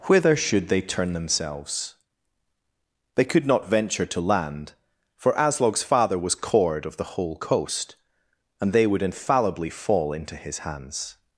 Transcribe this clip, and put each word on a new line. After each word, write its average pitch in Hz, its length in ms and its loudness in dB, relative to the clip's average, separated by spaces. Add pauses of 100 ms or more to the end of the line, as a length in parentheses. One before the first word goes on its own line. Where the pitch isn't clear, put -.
Whither 175 320 6
should 98 320 0
they 95 140 2
turn 90 320 -2
themselves? 78 800 -6 (1200)
They 127 80 4
could 143 220 2
not 131 220 2
venture 107 400 0
to - 120 -4
land, 80 540 -2 (420)
for - 180 2
Aslog's 131 500 2
father 107 360 2
was 87 160 -2
cord 82 500 0
of 80 120 -10
the - 180 -8
whole 82 220 -4
coast, - 640 -4 (640)
and 98 120 0
they 113 140 6
would 98 160 0
infallibly 95 680 -2
fall 80 440 -2
into 78 220 -10
his 76 240 -12
hands. 69 600 -10 (180)